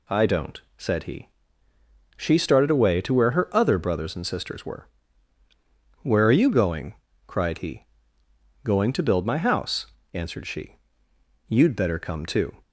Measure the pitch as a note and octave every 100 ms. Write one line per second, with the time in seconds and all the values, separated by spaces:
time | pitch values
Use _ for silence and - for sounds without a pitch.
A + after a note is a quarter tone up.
0 | _ G2+ A2 F2+ D2 - _ _ - E2+
1 | - - - _ _ _ _ _ _ _
2 | _ - - E3 - C3+ C#3+ D3 G#2 F2
3 | - B2+ A#2+ D3 - G#3+ G#3 F#2+ F2 D#2+
4 | D#2+ F2+ E2+ F2+ - - - - - _
5 | _ _ _ _ _ _ _ _ _ _
6 | C#3 G#2+ G#2+ C#3+ C4+ D3+ F#2+ E2 B1+ -
7 | _ _ - G#2+ F2 E2 E2+ A#1+ _ _
8 | _ _ _ _ _ _ - G2 G#2 C3+
9 | C#3+ F#2 G2 C#3+ G#3+ F3 - - - _
10 | _ F2 E2 - - - - - _ _
11 | _ _ _ _ _ A2 D#3+ G#2+ F2+ E2
12 | - D#2+ - A2 - - _